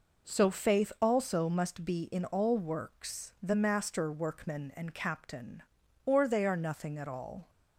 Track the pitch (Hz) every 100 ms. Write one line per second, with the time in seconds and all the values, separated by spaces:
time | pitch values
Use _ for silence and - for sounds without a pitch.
0 | _ _ - - 196 - 226 202 208 -
1 | 220 254 - 175 165 175 180 - 170 170
2 | - 185 180 185 220 240 160 156 - _
3 | - - - _ 175 208 208 208 202 -
4 | 160 151 160 - - 147 139 - 165 -
5 | 180 156 - 131 123 - - _ _ _
6 | - 277 277 220 196 180 160 151 156 147
7 | 147 127 120 - 170 _ _